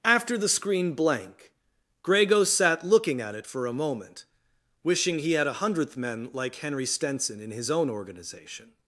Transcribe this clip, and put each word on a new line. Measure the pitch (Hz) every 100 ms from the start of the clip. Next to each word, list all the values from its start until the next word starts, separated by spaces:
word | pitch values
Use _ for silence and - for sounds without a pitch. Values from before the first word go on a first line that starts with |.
After | 226 233 233
the | 240 202
screen | - 196 185 180
blank, | 143 160 123 95 - - _ _ _ _ _
Grego | 165 202 202 208
sat | 185 - 180 165
looking | 175 220 202 127
at | 107
it | 107
for | - 131 120
a |
moment, | 123 151 117 92 - - _ _ _ _ _
wishing | 160 175 185 165
he | 160
had | 160 143
a |
hundredth | - 208 175 143 131
men | 123 113 120
like | 131 127 -
Henry | 151 139
Stenson | 127 - 147 135 - 104
in | 110
his | 110 117
own | 160 147
organization. | 107 95 90 85 87 78 - - _